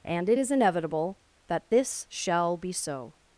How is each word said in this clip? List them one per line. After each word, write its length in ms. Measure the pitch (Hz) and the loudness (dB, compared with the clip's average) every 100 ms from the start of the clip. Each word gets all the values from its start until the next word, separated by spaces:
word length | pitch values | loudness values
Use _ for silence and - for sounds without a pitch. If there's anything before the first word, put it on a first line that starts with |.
And 260 | - 170 180 | -4 -2 2
it 100 | 240 | 2
is 140 | 254 | 2
inevitable 680 | 269 208 170 160 156 170 196 _ _ - | 4 4 2 -2 -2 -2 -6 _ _ -6
that 240 | 170 _ | -6 _
this 360 | 233 262 - - | 2 2 -8 -10
shall 480 | - - 170 175 175 | -6 0 2 2 -2
be 160 | 180 | -4
so. 420 | 180 - 135 123 _ _ | -6 -6 -8 -10 _ _